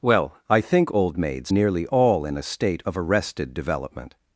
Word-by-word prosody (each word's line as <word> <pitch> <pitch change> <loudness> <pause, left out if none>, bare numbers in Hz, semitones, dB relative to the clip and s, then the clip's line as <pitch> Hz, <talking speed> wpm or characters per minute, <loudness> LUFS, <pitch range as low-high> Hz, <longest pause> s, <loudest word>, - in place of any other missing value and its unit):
Well, - - +3
I 110 0 +6
think 175 +9 +2
old 95 -5 +1
maids 70 -3 -3
nearly 95 -4 +1
all 125 - +3
in 70 -1 -5
a 70 - -6
state - - -3
of - - -4
arrested 65 - -2
development. 60 -2 -6
90 Hz, 180 wpm, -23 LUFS, 70-110 Hz, -, I